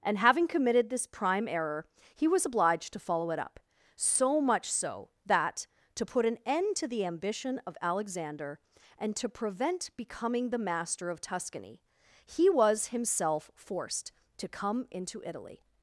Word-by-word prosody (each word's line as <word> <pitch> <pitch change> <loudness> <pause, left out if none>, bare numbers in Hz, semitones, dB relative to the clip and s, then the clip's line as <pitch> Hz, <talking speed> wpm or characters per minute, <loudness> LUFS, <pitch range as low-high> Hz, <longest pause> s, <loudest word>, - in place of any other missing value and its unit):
And 205 +1 +1
having 255 - +7
committed 245 -8 +4
this 255 -1 -1
prime 195 +2 0
error, 160 -4 -3 0.3
he 310 - +2
was 370 +1 +4
obliged 170 -8 +2
to 215 - -8
follow 170 -3 -2
it 160 - -2
up, - - -8 0.4
so 275 +4 +4
much 255 -5 +2
so - - -1 0.2
that, - - +2 0.3
to - - -2
put 245 -3 +1
an 230 0 0
end 350 - +1
to 315 - -1
the 225 -7 -2
ambition 210 +9 -4
of 180 - -10
Alexander, 170 -6 -4 0.4
and 215 0 -4
to 245 +3 -2
prevent 260 - -3
becoming 240 +1 -3
the 245 - -1
master 175 -3 -2
of 175 -2 -7
Tuscany, 180 0 -7 0.4
he 345 +4 +5
was 215 - +5
himself 185 -10 0
forced - - -5 0.3
to - - -7
come 215 +5 -3
into 180 0 -8
Italy. - - -12
215 Hz, 160 wpm, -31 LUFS, 175-250 Hz, 0.4 s, having